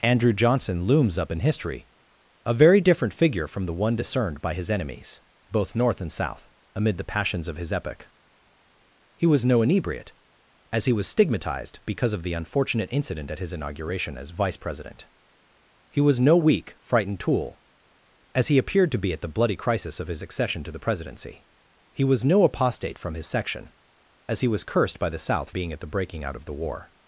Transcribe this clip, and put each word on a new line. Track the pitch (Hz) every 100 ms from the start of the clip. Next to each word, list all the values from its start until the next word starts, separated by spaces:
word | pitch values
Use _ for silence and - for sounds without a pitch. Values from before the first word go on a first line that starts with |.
Andrew | 117 123 120
Johnson | 101 117 131 - 87
looms | 92 151 117 85
up | 80
in | 80
history | 120 - 82 64 - _ _ _ _ _
a | -
very | 117 156 196
different | 185 165 113
figure | - 165 101 76
from | - 90
the |
one | 85 107
discerned | 113 - 131 101 73
by | 87
his | 82 90
enemies, | 104 73 62 - - _ _ _
both | 107 95
North | 110 123 -
and | 85
South, | - 76 53 - _ _
amid | - 107 87
the |
passions | 82 107 101 92 82
of | 78
his | 80
epoch. | 92 - - - _ _ _ _ _ _ _ _ _ _
He | _ 165
was | 143
no | 127 120
inebriate, | 113 175 85 64 - _ _ _ _ _ _
as | 113
he | 135
was | 110
stigmatized | 98 - 185 101 82 67 58 -
because | - 101 120
of | 104
the | 85
unfortunate | 85 85 143 135 117 98
incident | 139 139 78 73
at | 78
his | 90
inauguration | 82 73 73 80 95 - 65
as | 71
Vice | 85 98 -
President. | 85 71 - - - _ _ _ _ _ _ _ _
He | -
was | 147 123
no | 131
weak, | 170 156 98 - -
frightened | - 117 98 98
tool, | - 113 67 - _ _ _ _ _ _ _
as | 131 123
he | 139
appeared | - 196 175
to | 117
be | 92
at | 80
the | 80
bloody | 90 113 92
crisis | - 113 82 -
of | 82
his | 80
accession | - - 117 82
to | 76
the | 78
Presidency. | - 95 78 60 60 - _ _ _ _ _
He | -
was | 135 127
no | 127 196
apostate | 175 - 127 - 82 -
from | 87
his | 80 78
section, | 120 - - 55 _ _ _ _ _ -
as | 113
he | 123
was | 107
cursed | - 185 117 -
by | 87
the | 80
South | - 95 69
being | 92 87
at | 76
the | 76
breaking | 98 92 80
out | 69 69
of | 76
the |
war. | 73 80 - - _